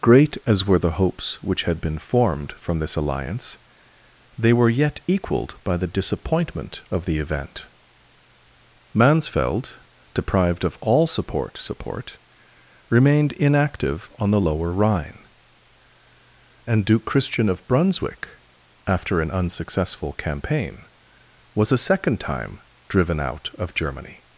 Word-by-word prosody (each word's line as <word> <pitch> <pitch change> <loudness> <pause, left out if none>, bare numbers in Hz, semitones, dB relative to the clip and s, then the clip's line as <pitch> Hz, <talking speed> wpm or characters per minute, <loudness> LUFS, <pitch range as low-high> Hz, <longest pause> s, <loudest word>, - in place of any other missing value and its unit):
Great 135 +5 +8
as 100 -4 +3
were 95 -3 +5
the 85 -2 -1
hopes 95 -2 -1
which - - -1
had 85 -2 -1
been 80 -1 -4
formed 110 - 0
from 85 -2 -4
this 80 - -2
alliance, 70 -4 -4 0.8
they 115 0 +4
were 120 0 +5
yet 145 +5 +1
equalled 185 +2 -2
by 90 - -1
the 90 - -2
disappointment 125 - -3
of 80 - -2
the 80 -4 -1
event. 75 - -5 1.3
Mansfeld, 125 - +3 0.4
deprived 90 -2 0
of - - -2
all 145 +9 +4
support 160 - -2
support, - - -4 0.7
remained 140 +3 +5
inactive 145 - +1
on 100 -1 +1
the 105 -1 +4
Lower 85 -2 0
Rhine; 100 -3 -1 1.4
and 110 -3 +2
Duke 110 +3 +3
Christian 130 -5 +2
of 90 -1 -3
Brunswick, 175 +9 +1 0.6
after - - +1
an 80 - -2
unsuccessful 90 -2 -2
campaign, 70 -1 -4 0.7
was 105 +1 +3
a 130 - +5
second 190 +9 +3
time - - -6 0.3
driven 85 -5 +1
out 65 -4 -5
of - - -5
Germany. - - -5
100 Hz, 125 wpm, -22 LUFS, 85-130 Hz, 1.4 s, Great